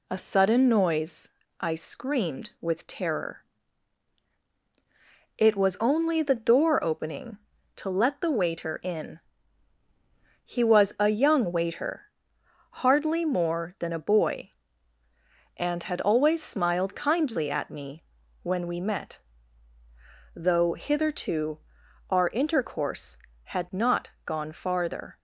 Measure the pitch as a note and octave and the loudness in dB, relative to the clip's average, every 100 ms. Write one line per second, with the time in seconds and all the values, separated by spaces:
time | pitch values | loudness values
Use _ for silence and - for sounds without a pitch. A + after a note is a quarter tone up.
0 | _ F#3 - G3 G3 A#3+ C4 A3 F#3 D#3 | _ -4 0 4 4 4 4 4 2 0
1 | D#3+ - - _ _ _ F3 E3 - - | -2 -6 -6 _ _ _ -4 -2 -4 -6
2 | B3+ C#4+ F3 C3+ - _ E3 D#3+ - - | -4 -2 -2 -4 -12 _ -4 -4 -4 -6
3 | F3 D3+ - - _ _ _ _ _ _ | -4 -4 -6 -12 _ _ _ _ _ _
4 | _ _ _ _ _ _ _ _ _ _ | _ _ _ _ _ _ _ _ _ _
5 | _ _ _ - A3 G#3 F#3+ F#3 A#3 D#4 | _ _ _ 2 2 4 0 2 0 2
6 | E4 D#4+ D4+ A#3 A3 B3 D#4+ C#4+ E3 D#3+ | 0 0 0 0 4 4 4 2 0 -4
7 | D#3 D3+ - G3+ _ _ _ - G3 F#3 | -4 -8 -10 -14 _ _ _ -10 -4 0
8 | A#3+ C#4 E4 B3+ F3 E3 D#3+ - F#3 E3 | 0 0 -2 0 0 -2 -8 -6 -6 -6
9 | D3 D#3+ _ _ _ _ _ _ _ _ | -8 -14 _ _ _ _ _ _ _ _
10 | _ _ _ _ _ - A#3 G#3+ G3+ - | _ _ _ _ _ 0 6 6 6 2
11 | G#3 G#3+ C#4 D4+ F#3+ E3+ E3+ - - - | 0 4 4 4 2 0 -2 -4 -8 -8
12 | _ _ _ _ _ _ _ - B3+ C#4+ | _ _ _ _ _ _ _ 0 4 4
13 | D#4 E4 E4 G#3 E3 E3 E3+ _ E3 E3 | 2 -2 0 0 0 -2 -6 _ -4 -4
14 | - G#3 E3 - - _ _ _ _ _ | 2 4 4 -2 -10 _ _ _ _ _
15 | _ _ _ _ _ - F3 F3 - F#3 | _ _ _ _ _ -6 -4 -4 -4 -2
16 | F#3 A#3 D4 D#4+ - G3 F3 F3 G3 - | 2 4 4 2 -4 -2 0 0 -2 -2
17 | C#4 E4+ D4 A3 D3 D3 - D3 C#3+ D#3 | -2 0 0 -2 -2 -4 -6 -10 -10 -12
18 | _ _ _ _ F3 F3+ F3 F3 F#3+ F#3+ | _ _ _ _ -4 -2 -2 -4 -4 -4
19 | - - _ _ _ _ - - - - | -8 -18 _ _ _ _ -20 -20 -20 -20
20 | - - - - E3+ E3+ F3 D#3+ - D4 | -20 -20 -20 -4 0 2 2 -2 -2 0
21 | D#4 D4+ - D#3+ D#3 D3+ _ _ _ - | 0 -2 -4 -2 -4 -8 _ _ _ -20
22 | - F#3 F3+ A3+ D4+ D#4 - - D3 - | -2 2 2 0 0 0 -2 -4 -4 -4
23 | - - - _ - F#3 E3+ F#3 A#3+ G#3 | -6 -8 -14 _ -6 -6 -4 -2 0 0
24 | - _ - D#3 D#3 D#3+ F#3 F3+ F3 - | -4 _ -6 -6 -6 -6 -2 -2 -2 -6
25 | - - | -10 -16